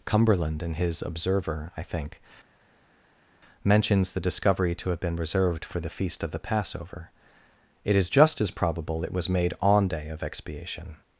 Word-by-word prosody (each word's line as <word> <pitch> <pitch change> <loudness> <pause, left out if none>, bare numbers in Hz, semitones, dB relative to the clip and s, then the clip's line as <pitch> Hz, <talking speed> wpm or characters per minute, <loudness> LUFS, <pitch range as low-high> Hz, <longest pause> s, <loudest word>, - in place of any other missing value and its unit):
Cumberland 90 -8 +2
in 85 -1 -4
his 85 -1 0
Observer, 85 -2 -1
I 80 - -6
think, 80 -4 -8 1.4
mentions 100 -2 +4
the - - -4
discovery 90 -1 +1
to 90 - -5
have 85 - -2
been 85 -2 -3
reserved 85 +1 0
for - - -6
the - - -6
feast - - -2
of - - -4
the - - -6
Passover. 90 -4 -3 0.7
It 105 - +2
is 95 -2 +4
just 150 -2 +6
as 100 -2 +4
probable 80 -3 -3
it - - -6
was 90 -1 +1
made 90 -1 +1
on 100 0 +5
day 80 -4 -5
of 80 -1 -10
expiation. 80 -1 -5
90 Hz, 165 wpm, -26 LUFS, 80-95 Hz, 1.4 s, just